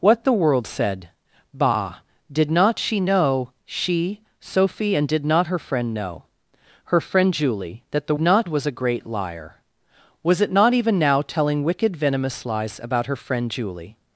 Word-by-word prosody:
What 220 +4 +5
the 265 - +4
world 150 - +3
said! 95 -5 -3 0.4
Bah! - - 0 0.3
Did 155 +1 +1
not 185 +8 +4
she 215 - 0
know, 150 -10 +2
she, 180 +4 -2 0.2
Sophie, 195 +2 0
and 145 0 +1
did 155 0 -1
not 160 +4 +3
her 175 +1 -2
friend 120 -6 -3
know, 95 -7 -7 0.6
her 175 - +3
friend 185 +2 +2
Julie, 120 - -3
that 150 0 -2
the 150 - +2
not 180 +5 +4
was 150 -2 -2
a 150 - 0
great 125 -1 -3
liar? 90 -8 -8 0.6
Was 180 +4 +3
it 205 - +3
not 210 +6 +5
even 225 -5 +2
now 140 -3 +4
telling 150 0 -1
wicked 180 +5 0
venomous 135 -4 -1
lies 110 -3 -4
about 120 0 -1
her 140 - -3
friend 120 -4 -4
Julie? 95 -8 -7
150 Hz, 170 wpm, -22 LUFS, 120-185 Hz, 0.6 s, What